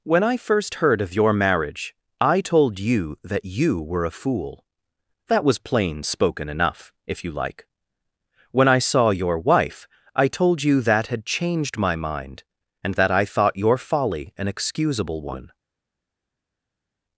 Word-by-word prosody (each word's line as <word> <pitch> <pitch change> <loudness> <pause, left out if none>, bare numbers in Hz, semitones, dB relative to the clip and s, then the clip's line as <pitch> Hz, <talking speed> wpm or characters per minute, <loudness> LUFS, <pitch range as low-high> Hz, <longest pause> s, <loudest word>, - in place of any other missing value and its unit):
When 170 +5 +3
I 240 +3 +2
first 215 -4 -1
heard 110 - +4
of 95 -4 -4
your 110 +1 +4
marriage, 95 -5 0 0.3
I 175 +4 +4
told 150 - +2
you 100 - -2
that - - -5
you 100 - 0
were 85 +3 -4
a 85 - -5
fool. 130 -4 -5 0.6
That - - +2
was - - +3
plain 75 -4 -2
spoken 75 0 -1
enough, 80 +1 -2
if - - -7
you - - -6
like. - - -7 0.8
When 135 +2 +4
I 130 -1 +7
saw 125 -3 +4
your 90 -3 -1
wife, 80 - +1 0.3
I 135 - +4
told 175 0 +1
you 140 -2 +4
that 110 -2 +2
had 120 -3 -5
changed 160 -1 -2
my 95 -5 +1
mind, 75 -5 -8 0.4
and 95 +1 -3
that 95 +1 +3
I 100 +2 +3
thought 105 0 +1
your 110 +5 +3
folly - - -3
an 100 - -4
excusable 115 - -3
one. 70 -3 -11
105 Hz, 155 wpm, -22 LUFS, 85-135 Hz, 0.8 s, I